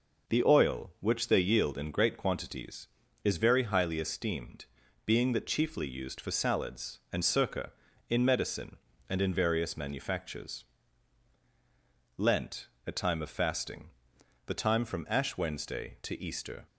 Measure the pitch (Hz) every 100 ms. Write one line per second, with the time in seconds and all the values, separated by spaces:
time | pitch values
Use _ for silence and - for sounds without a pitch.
0 | _ _ _ 117 - 147 85 62 - -
1 | 101 117 - 104 90 110 78 69 76 85
2 | 113 - 95 90 - 65 58 - - _
3 | _ _ 104 85 113 127 113 98 87 80
4 | 78 - 110 80 60 - - _ _ _
5 | - 113 254 226 - - 156 - 73 64
6 | 65 - - - 127 95 62 65 - -
7 | _ 87 - 139 131 - - _ _ _
8 | _ 120 123 123 - - 60 - _ _
9 | _ 95 95 90 87 82 82 - 71 69
10 | - 92 - 58 50 - - _ _ _
11 | _ _ _ _ _ _ _ _ _ _
12 | _ - 110 95 57 - - _ - -
13 | 92 82 78 - 85 - - 53 - -
14 | _ _ _ _ - 92 110 110 117 87
15 | 80 117 139 - 82 73 - 60 57 -
16 | - - 85 - - 57 -